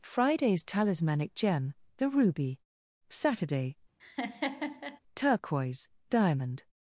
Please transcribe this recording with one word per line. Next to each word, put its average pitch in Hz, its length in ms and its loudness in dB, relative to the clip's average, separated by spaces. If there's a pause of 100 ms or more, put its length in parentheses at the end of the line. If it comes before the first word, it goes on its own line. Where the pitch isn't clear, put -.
Friday's 247 600 2
talismanic 165 720 0
gem: 143 380 0 (240)
the 269 120 0
ruby. 165 500 2 (500)
Saturday: 147 680 0 (1400)
Turquoise, 143 720 0 (200)
diamond. 139 560 2 (200)